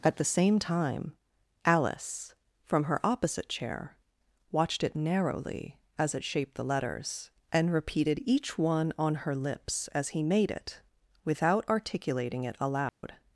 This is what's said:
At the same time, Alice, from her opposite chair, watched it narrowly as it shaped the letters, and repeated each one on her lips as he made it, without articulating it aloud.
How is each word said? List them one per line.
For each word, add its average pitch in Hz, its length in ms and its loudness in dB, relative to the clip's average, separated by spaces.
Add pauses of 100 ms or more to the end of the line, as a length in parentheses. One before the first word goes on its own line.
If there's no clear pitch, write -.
At 160 140 2
the 151 80 -2
same 196 320 4
time, 165 560 -2 (500)
Alice, - 720 0 (300)
from 151 220 2
her 151 200 0
opposite - 440 0
chair, - 480 -8 (540)
watched - 320 0
it - 120 -4
narrowly 160 800 -2 (200)
as 151 180 0
it - 80 -4
shaped - 320 -4
the 123 100 -6
letters, 131 640 -4 (240)
and 165 180 4
repeated 151 540 2
each - 320 2
one 160 400 2
on 156 180 2
her 147 200 -2
lips - 540 -4
as 143 200 -2
he 160 140 0
made 196 260 4
it, - 320 -8 (420)
without 165 460 2
articulating 127 760 -2
it 120 140 -4
aloud. 139 540 -2 (220)